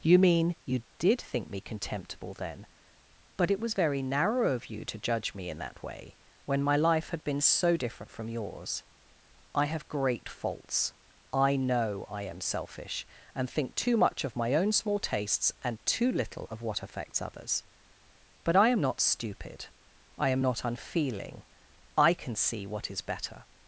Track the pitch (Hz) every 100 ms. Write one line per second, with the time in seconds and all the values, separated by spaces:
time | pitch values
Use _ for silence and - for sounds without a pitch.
0 | 160 180 185 170 165 170 - - - -
1 | 165 - - 123 - 98 - 107 - 104
2 | 87 - 104 95 90 80 107 - - -
3 | _ - - - 175 196 226 208 160 139
4 | 131 135 175 247 202 123 - 98 98 104
5 | - 113 - 98 90 78 67 - 67 52
6 | - - - - - 139 143 147 160 160
7 | - 160 - 143 - - 175 170 120 -
8 | - - 113 117 98 82 90 - - -
9 | - - - - - 147 147 160 - 147
10 | 135 123 - - 101 85 - - - -
11 | - - _ 135 135 139 131 123 110 98
12 | - 101 98 87 - 90 82 - - -
13 | - - - - 127 - 131 - - 233
14 | 175 - 131 120 117 143 202 214 208 202
15 | - 110 104 - - - 123 113 - -
16 | 254 175 110 - 87 113 117 104 - -
17 | - - 87 - - - - - - _
18 | - - - _ - 180 226 240 139 -
19 | - - 113 101 - - - - - -
20 | - - 139 131 131 120 120 120 - 170
21 | 143 101 - - - - - - - -
22 | 151 175 - 110 - 110 98 104 - 95
23 | - 92 - - - -